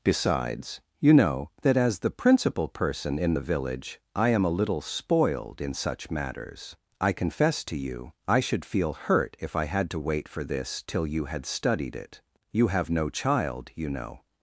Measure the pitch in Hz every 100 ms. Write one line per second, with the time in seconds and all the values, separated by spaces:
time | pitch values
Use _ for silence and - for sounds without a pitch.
0 | - 80 - 67 60 58 - - _ _
1 | 143 151 90 67 76 _ 143 127 123 98
2 | 110 - 247 262 - - 80 - 80 69
3 | 73 71 85 78 67 73 65 64 - -
4 | _ - 117 113 90 87 107 80 - -
5 | - 165 123 67 55 52 71 - - 65
6 | - 78 67 62 50 - - - _ _
7 | 101 92 87 - 156 147 - 76 67 62
8 | 65 _ - 117 - 104 - 98 82 73
9 | - 165 62 - 80 82 76 98 85 82
10 | 73 78 - - 71 67 65 - - 95
11 | 80 78 71 73 71 - 127 101 65 57
12 | 50 - _ _ _ 104 110 92 80 82
13 | 76 - 135 139 76 62 62 - 78 67
14 | 57 - _ _